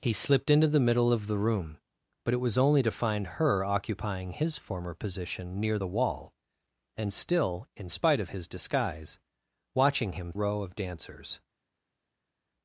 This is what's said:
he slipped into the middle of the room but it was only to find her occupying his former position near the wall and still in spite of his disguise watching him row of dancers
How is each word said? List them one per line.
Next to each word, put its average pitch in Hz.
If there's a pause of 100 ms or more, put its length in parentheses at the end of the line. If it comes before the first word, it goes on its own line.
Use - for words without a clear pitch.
he 120
slipped -
into 151
the 147
middle 120
of 107
the 104
room 101 (460)
but 135
it 123
was 120
only 139
to -
find 104
her 110
occupying 98
his -
former 87
position 90
near 107
the 98
wall 92 (640)
and 107
still 107 (100)
in 92
spite 147
of 92
his 90
disguise 87 (560)
watching 127
him 87
row 104
of 92
dancers 85 (1200)